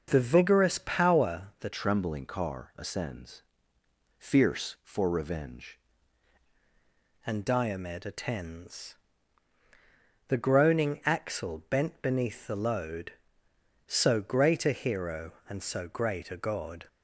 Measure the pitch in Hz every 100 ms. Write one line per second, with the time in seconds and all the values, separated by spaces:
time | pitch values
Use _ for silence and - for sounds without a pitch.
0 | - 139 120 165 180 196 185 - - -
1 | 180 170 101 85 98 _ 104 - 101 104
2 | 90 76 67 95 82 65 - - - 98
3 | 80 62 62 - _ _ _ _ _ _
4 | _ _ - 139 110 69 - - - -
5 | 92 85 73 82 69 62 - - _ _
6 | _ _ _ _ _ _ _ _ _ _
7 | _ _ - 107 101 123 117 95 90 87
8 | 101 - - 110 85 82 87 - - -
9 | _ _ _ _ _ _ _ _ _ _
10 | _ _ _ 127 135 135 156 165 147 147
11 | - 165 - - 90 80 _ 135 165 _
12 | 131 131 120 - - 101 113 107 80 85
13 | 87 - _ _ _ _ _ _ _ -
14 | 147 113 98 127 147 170 151 127 127 98
15 | 87 80 82 - - 101 - 104 87 -
16 | 117 92 - 90 107 104 80 85 - _